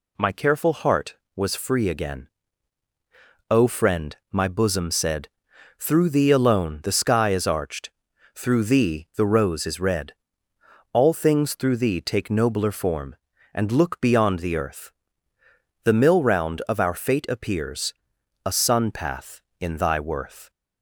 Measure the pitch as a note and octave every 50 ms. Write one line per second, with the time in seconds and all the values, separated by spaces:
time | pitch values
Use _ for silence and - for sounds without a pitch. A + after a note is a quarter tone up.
0 | _ _ _ - G#2 G2 F#2+ - - C#3+ D3+ D3 - E3+ D3+ - - D3 G#2 D2+
1 | - - - _ _ _ _ - G2 F#2 - - - - C3 B2+ A2 F#2 D#2+ C#2+
2 | D#2+ D2 C#2 C2 C2 _ _ _ _ _ _ _ _ _ _ _ _ _ _ _
3 | _ _ _ _ _ _ _ _ _ _ A2+ A2+ A#2+ A#2 - - A2+ G2+ F2+ E2
4 | D#2 D2 - _ _ _ - G2 F#2+ F#2+ F2+ G#2 A2+ G#2+ F#2 F#2+ F2 E2 - -
5 | - E2 D#2 D2+ C#2+ _ _ _ _ _ _ - - - _ _ - - D3 E3
6 | F3 E3+ C3+ C#3+ C#3 C#3+ C#3+ C3 B2 B2 A2 F#2+ F2 D#2 D#2 D2+ - G2 F#2 -
7 | - - A#2+ A2+ A2 G#2 F#2+ F#2 - G2+ D#2+ D#2 D2 - - - - - _ _
8 | _ _ _ _ _ _ _ - - B2 B2 A#2 G#2+ G#2 C3+ C#3 A#2+ E2+ D#2 D2+
9 | D#2+ _ _ - G#2+ G2+ G#2+ A2 G#2+ F#2 E2 D#2 - E2 D#2 F2+ F#2 F#2+ F2+ D#2+
10 | C#2+ - _ _ _ _ _ _ _ _ _ _ _ _ - _ _ _ - A#2
11 | C3 D#3+ D#3+ - - D#3 D3+ D3 D3 C#3 - _ - C3 B2+ A2+ B2 A2+ F#2 E2
12 | - - - G#2 - - G#2+ G#2+ A#2 A#2+ A2 G#2 G2+ G#2+ G2 - - F#2 E2 D2+
13 | C#2 C#2 C#2+ _ _ _ _ _ _ _ _ - A2 G2+ A#2 C#3 F3 F3 - _
14 | - B2 A#2 A2+ G#2+ G2+ F#2 E2+ E2+ F2+ E2 D#2 C#2 C2+ - - - - _ _
15 | _ _ _ _ _ _ _ _ _ _ _ _ _ _ _ _ _ A#2 A2 A2
16 | C3 D#3 F3+ F#3 C#3 A#2+ G2+ F2 D#2+ D#2+ E2 D#2+ - - A2 G#2 G2 F2 E2+ -
17 | - - C3 D3 - - B2+ - - - G2 E2 C#2+ C2+ C#2 - - - _ _
18 | _ _ _ _ _ _ _ _ _ F#2+ - - - - A#2+ A#2 A#2 G#2+ - -
19 | F2 D2 C2 B1+ - - - - _ _ _ _ F2+ E2+ D#2+ D#2 F2+ E2 D#2+ D#2
20 | D2 D#2+ D#2 C#2 C2 - - - - _ _ _ _ _ _ _